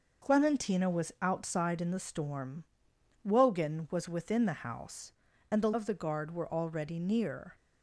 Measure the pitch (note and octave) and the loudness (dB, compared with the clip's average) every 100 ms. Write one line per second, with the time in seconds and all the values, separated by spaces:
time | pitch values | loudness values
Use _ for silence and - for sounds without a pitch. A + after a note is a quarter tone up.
0 | _ _ - C#4+ D4+ C#4+ - F#3 F#3 E3+ | _ _ 4 6 6 2 2 2 2 0
1 | D#3+ - F#3 F#3 - F#3 E3+ E3+ F3 F#3 | -2 -2 0 0 -2 -2 0 0 -2 -4
2 | - - D3 C#3+ C3 D3+ - _ _ _ | -6 -6 -4 -6 -8 -10 -16 _ _ _
3 | _ _ G3+ A3 C4 F3+ D3+ D#3 D#3 F3 | _ _ 2 6 6 4 -2 -2 -2 -4
4 | - E3+ - A3+ A3 D3 A#2+ A#2+ - - | -2 -6 0 2 2 0 -8 -10 -12 -14
5 | - _ _ _ _ G#3+ G#3+ A#3 G#3 F3+ | -16 _ _ _ _ 2 2 0 -2 -4
6 | D#3+ D3+ D#3 E3+ D#3+ E3 E3 D#3+ D3+ E3 | -2 -2 -4 -6 -4 -2 -2 -4 -6 -4
7 | F3+ A3+ F#3 C3 - - _ _ | 0 0 0 -6 -12 -20 _ _